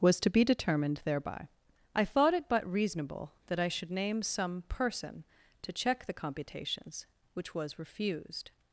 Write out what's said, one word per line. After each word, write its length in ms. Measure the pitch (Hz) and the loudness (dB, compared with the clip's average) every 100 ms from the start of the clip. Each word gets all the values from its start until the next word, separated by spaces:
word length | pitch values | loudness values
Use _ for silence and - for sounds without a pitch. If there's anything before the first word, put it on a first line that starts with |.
was 180 | 180 180 | 8 6
to 100 | 202 | 6
be 140 | 226 | 6
determined 580 | 233 254 - 151 147 147 | 6 4 2 2 0 -2
thereby, 420 | - 143 - - - _ _ _ _ | 0 -2 -2 -10 -12 _ _ _ _
I 100 | - | 0
thought 280 | 202 277 294 | 2 4 4
it 160 | 349 285 | 4 0
but 200 | 233 - | 0 0
reasonable 640 | 190 214 165 143 - 151 _ - | 0 0 0 -4 -6 -10 _ -6
that 120 | 175 | -2
I 80 | 175 | 0
should 240 | - 165 | -2 -4
name 320 | 185 202 220 | -2 -2 -2
some 400 | 208 - 180 180 175 | -2 -2 -2 -4 -6
Person 560 | - 254 - 151 160 - _ _ _ | -2 -2 -2 -10 -12 -18 _ _ _
to 120 | - | -10
check 340 | - - 247 - | -2 0 0 -4
the 60 | |
Computations, 920 | - 151 139 - - - - - - - _ _ | -6 -6 -6 -8 -8 -6 -6 -8 -14 -16 _ _
which 200 | - - | -10 -6
was 260 | 170 151 - | -4 -6 -6
refused. 720 | 160 - 208 156 - - - _ _ | -12 -2 -2 -2 -6 -12 -14 _ _